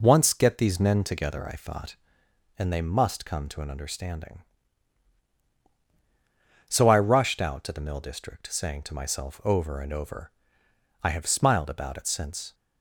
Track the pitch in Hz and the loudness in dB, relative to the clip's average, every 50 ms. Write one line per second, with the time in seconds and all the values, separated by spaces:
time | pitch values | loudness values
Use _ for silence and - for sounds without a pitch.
0 | 107 117 143 160 151 - - - 127 120 - - 117 104 87 90 98 101 101 104 | 8 8 8 8 6 2 2 4 4 4 4 4 0 2 2 4 4 4 4 4
1 | 95 - 92 80 - 73 - - - - - - - - - - - - - _ | 2 -2 -4 -2 -2 -4 -4 -6 -10 -10 -12 -12 -12 -10 -10 -10 -10 -12 -16 _
2 | _ _ _ _ _ _ _ _ _ _ _ - 95 90 87 85 82 82 92 123 | _ _ _ _ _ _ _ _ _ _ _ -4 -2 -2 0 -2 -2 0 2 2
3 | 123 - - - - - 90 76 71 71 - 78 73 71 69 67 73 71 - - | 2 0 0 -8 -8 -6 -6 -6 -6 -6 -8 -8 -8 -8 -8 -10 -10 -10 -10 -8
4 | 92 90 85 80 - - - - _ _ _ _ _ _ _ _ _ _ _ _ | -8 -8 -8 -10 -10 -14 -16 -20 _ _ _ _ _ _ _ _ _ _ _ _
5 | _ _ _ _ _ _ _ _ _ _ _ _ _ _ _ _ _ _ _ _ | _ _ _ _ _ _ _ _ _ _ _ _ _ _ _ _ _ _ _ _
6 | _ _ _ _ _ _ _ _ _ _ _ _ _ _ - - 123 113 110 104 | _ _ _ _ _ _ _ _ _ _ _ _ _ _ 2 6 8 8 8 8
7 | 101 104 123 135 127 - - - 95 78 69 69 - - - 73 73 76 71 71 | 6 6 4 4 4 0 -2 -2 -4 -4 -4 -6 -8 -10 -8 -6 -6 -6 -6 -6
8 | - 69 69 - - - - - - - - - - 82 73 71 69 - 78 69 | -8 -10 -12 -12 -14 -16 -18 -16 -12 -8 -8 -6 -4 -6 -6 -8 -10 -10 -8 -8
9 | 69 73 - - 69 67 - - - 107 101 92 80 78 71 69 69 71 73 76 | -6 -6 -6 -6 -6 -10 -12 -4 0 2 2 2 0 -2 -6 -6 -6 -6 -6 -6
10 | 76 - - - 80 - _ _ _ _ _ _ _ _ _ _ _ _ _ _ | -6 -8 -10 -12 -12 -16 _ _ _ _ _ _ _ _ _ _ _ _ _ _
11 | - 87 76 87 - - - - - 135 123 87 73 - 71 - 69 67 65 - | -4 -2 -2 -2 -2 -4 0 2 4 4 4 2 0 -4 -8 -8 -8 -10 -10 -8
12 | _ - - - 80 73 - - - - _ _ _ _ _ _ | _ -6 -6 -6 -6 -10 -10 -12 -12 -14 _ _ _ _ _ _